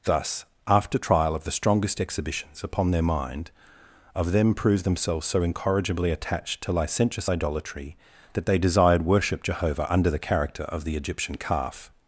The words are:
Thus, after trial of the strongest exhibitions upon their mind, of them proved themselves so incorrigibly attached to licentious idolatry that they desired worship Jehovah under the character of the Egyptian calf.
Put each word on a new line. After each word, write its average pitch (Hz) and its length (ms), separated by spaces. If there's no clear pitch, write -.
Thus, - 420
after 104 300
trial 80 380
of 78 80
the - 80
strongest 104 500
exhibitions - 640
upon 90 280
their 85 100
mind, 76 500
of 87 160
them 107 220
proved 101 300
themselves 87 440
so 90 160
incorrigibly 87 680
attached - 520
to - 80
licentious 90 600
idolatry 76 680
that 92 120
they 98 120
desired 87 460
worship 95 380
Jehovah 76 460
under 87 220
the 76 80
character 76 460
of 78 200
the 78 120
Egyptian 76 400
calf. - 560